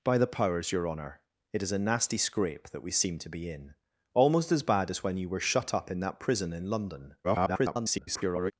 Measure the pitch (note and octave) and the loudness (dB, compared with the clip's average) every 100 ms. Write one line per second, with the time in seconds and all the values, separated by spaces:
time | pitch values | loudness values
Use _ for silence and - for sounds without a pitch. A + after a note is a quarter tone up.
0 | - B2 B2 - G2+ F2 E2+ F#2 E2+ D#2 | 4 4 4 4 2 2 0 0 0 -4
1 | C#2+ - _ _ _ G#2 F#2+ G2 G#2 A#2 | -8 -12 _ _ _ -4 0 0 2 2
2 | - A2 - - F2+ C#2+ - D2 E2 - | 0 0 0 0 -2 -2 -12 -10 -4 -2
3 | F#2+ E2 E2+ E2 E2+ D2+ C#2+ - _ _ | 0 -4 -8 -8 -8 -8 -14 -20 _ _
4 | _ A#2+ C#3 E3 E3 D#3+ B2+ G2+ F#2 F2+ | _ 4 6 6 2 0 4 2 2 -2
5 | G2 F#2 F2+ F#2 - B2+ - F#2 - F2+ | -2 -2 -4 -2 0 0 0 -4 -2 -4
6 | F#2+ - - A2+ F2 E2+ F#2 A2 G2 C#2+ | -4 -2 -2 0 -2 -4 -4 -2 -4 -8
7 | C#2 - F2+ F#2+ F#2 F2+ - A#2+ A2+ G2 | -14 -6 0 2 2 2 0 0 -2 -4
8 | - - F#2+ F2+ F#2 | -6 -4 -2 0 -2